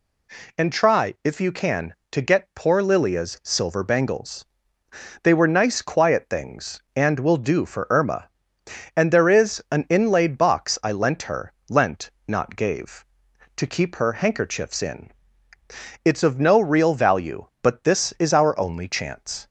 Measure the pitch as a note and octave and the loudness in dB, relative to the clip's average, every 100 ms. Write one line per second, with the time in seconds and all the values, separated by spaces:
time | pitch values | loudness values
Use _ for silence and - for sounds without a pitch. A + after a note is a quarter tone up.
0 | _ _ _ - - - E3 - A3 G#3+ | _ _ _ -20 -12 -4 -2 2 2 2
1 | G#2 - D3 D3+ F#3 F3+ F#3 F#2 E2 - | -2 -4 -6 -2 -4 -2 -4 -4 -6 -14
2 | _ D3 B2+ F#3+ _ - E3 F#3 G3 F#3+ | _ -6 0 0 _ -6 0 0 2 2
3 | A2+ F2 E2+ - - - F2+ F#2+ G2 A#2+ | 2 -2 -6 -10 -6 -4 -2 -4 -2 0
4 | C3 E2 - - - _ _ _ _ - | 0 -4 -8 -18 -20 _ _ _ _ -20
5 | - - E3+ E3 E3 E3+ A#3+ - - - | -20 0 2 4 4 4 2 -2 -4 2
6 | E3 C3+ _ F2 C2 A1 - - _ C3 | 2 2 _ -6 -6 -14 -16 -16 _ 0
7 | D3 C#3+ C#3 E3 A#2 E3+ F2+ G#2+ - C3+ | 0 2 0 0 0 -2 -2 -6 0 2
8 | C3 A#1+ - _ _ _ - - - - | 2 -4 -10 _ _ _ -20 -20 -4 0
9 | E3 E3+ E3+ G#3 G#3+ - - D3+ - F3+ | 4 4 6 4 4 -4 -4 -4 0 0
10 | A3+ F#3 E3+ C3 E3 F2+ - - G#2+ G2+ | 2 2 0 2 2 2 -2 -6 -4 0
11 | A2+ D#3+ - C#2 - _ _ B2+ G#2+ D#2 | -2 -2 -6 -8 -8 _ _ 0 0 -4
12 | - _ - G#2 - - G#2+ D2 - - | -16 _ -6 -6 -6 -6 -4 -4 -10 -20
13 | _ _ _ _ _ - C#3+ - F3 - | _ _ _ _ _ -8 -6 -2 -4 -2
14 | A#2 A2+ G3+ G#3+ F#2+ - D2 - E2 A#1+ | -4 0 -4 -2 -8 -6 -8 -6 -8 -10
15 | - _ _ _ _ _ _ - - - | -18 _ _ _ _ _ _ -20 -20 -4
16 | E3 E3+ D#3+ C3 D3+ G#3+ F3 D#3 D#3+ C#3 | -2 0 -2 2 4 4 4 2 2 2
17 | A2 F#2+ E2 A1+ - _ B2 - D#3 F#3+ | 2 2 -2 -10 -14 _ 0 2 0 0
18 | - - D#3+ D#3 D3+ - F#2 E2+ F#2 - | -2 -2 2 4 2 0 -4 -6 -8 -8
19 | C#2+ B1 - - - | -8 -12 -14 -16 -14